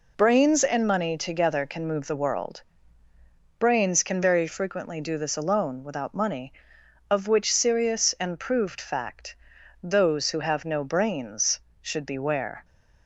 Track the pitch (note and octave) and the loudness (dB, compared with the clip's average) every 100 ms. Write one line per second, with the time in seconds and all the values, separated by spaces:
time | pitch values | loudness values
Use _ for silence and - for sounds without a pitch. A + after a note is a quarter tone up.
0 | _ - G#3+ B3 D4 D#4 C4 A#3+ A3 F#3+ | _ 2 6 8 6 4 2 2 2 2
1 | E3+ D#3+ - E3 E3 D3 C#3 D#3+ D#3+ D#3 | 0 -2 -4 2 2 2 -2 -4 -2 -4
2 | C#3+ C#3+ C#3+ G2 - - - _ - - | -2 -2 0 -2 -4 -12 -20 _ -20 -20
3 | - _ - _ _ _ A#3 A#3 G3 F3 | -20 _ -20 _ _ _ 2 4 2 0
4 | - F#3 F#3 F3 D#3+ - F#3+ F#3 - E3 | 0 0 4 4 0 -4 -6 -6 -8 -8
5 | D3+ D#3 D3 - D#3 G#3 D#3 B2+ C#3 C#3+ | -6 -4 -4 -4 0 0 0 -6 -8 -8
6 | C#3 F#3 G#3+ C3+ C3+ - - - - _ | -6 -4 -4 -4 -10 -18 -20 -20 -20 _
7 | _ G3+ G3 G#3+ - - A#3+ A#3 A#3 A3+ | _ -2 2 2 2 0 2 2 0 0
8 | - - F3+ E3+ - B3+ F#3+ - - C#3 | -2 -2 -6 -6 -2 0 0 -6 -6 -4
9 | A#2 - - - - - - - F3+ G3+ | -6 -12 -20 -20 -20 -20 -20 -14 0 4
10 | F3 D3+ C3+ D#3+ D#3 D3+ D#3+ D3+ C#3 E3+ | 4 2 -2 -4 -2 -2 -2 -4 0 0
11 | A3 D#3+ A2+ G#2+ - - _ _ - D#3+ | 0 -2 -8 -4 -4 -4 _ _ -8 -6
12 | C#3+ C3+ C#3+ D3 A2+ - - _ _ _ | -6 -4 -2 -2 -2 -8 -18 _ _ _